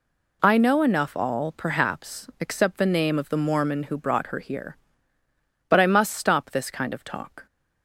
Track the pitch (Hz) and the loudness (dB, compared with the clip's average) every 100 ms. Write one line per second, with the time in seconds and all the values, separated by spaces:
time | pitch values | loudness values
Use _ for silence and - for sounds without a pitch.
0 | _ _ _ _ 202 226 240 285 302 165 | _ _ _ _ 4 4 4 4 2 0
1 | 147 - 123 120 151 - 165 156 117 85 | -2 -4 -4 -4 -6 -6 -4 0 -2 -4
2 | - - - _ 170 - 196 - 190 175 | -12 -16 -18 _ -10 0 -2 0 0 2
3 | 156 151 139 156 151 151 147 143 143 147 | 0 -2 -2 -2 0 0 0 -4 -6 -6
4 | 139 123 - 139 - 135 - - _ _ | -2 -2 -2 -10 -8 -10 -10 -18 _ _
5 | _ _ _ _ _ _ _ 175 185 202 | _ _ _ _ _ _ _ 4 6 4
6 | 214 - - 160 - 135 - - 127 - | 2 -2 0 0 0 -6 -6 -6 -6 -6
7 | - - - - - _ _ _ | -10 -12 -14 -18 -20 _ _ _